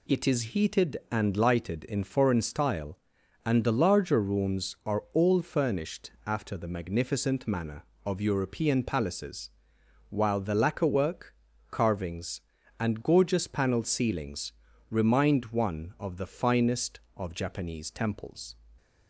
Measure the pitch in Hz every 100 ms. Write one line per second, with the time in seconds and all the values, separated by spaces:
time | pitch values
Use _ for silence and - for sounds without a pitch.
0 | - 135 139 123 113 202 202 202 175 -
1 | _ 117 104 98 117 123 - 82 - 101
2 | 95 - 135 120 - - 143 90 73 -
3 | _ _ _ _ 113 117 113 113 175 208
4 | 185 131 98 101 98 95 92 - - 104
5 | - 160 175 185 160 151 135 92 78 -
6 | - _ - 107 - 92 87 87 85 107
7 | 127 131 135 131 - 92 80 73 - _
8 | 101 95 104 98 95 - 156 131 123 135
9 | 95 - 71 - - _ _ _ _ _
10 | - 98 107 101 98 104 117 - 160 135
11 | 147 180 - _ _ _ _ - 113 101
12 | 90 85 85 - _ _ _ _ 117 110
13 | 139 175 185 180 - - 131 120 113 -
14 | 120 87 71 71 - _ _ _ _ 110
15 | 110 127 147 143 113 117 107 78 85 -
16 | 101 90 92 - 123 123 120 123 - -
17 | _ - 90 82 92 - 87 80 76 -
18 | 113 101 - - - - - - _ _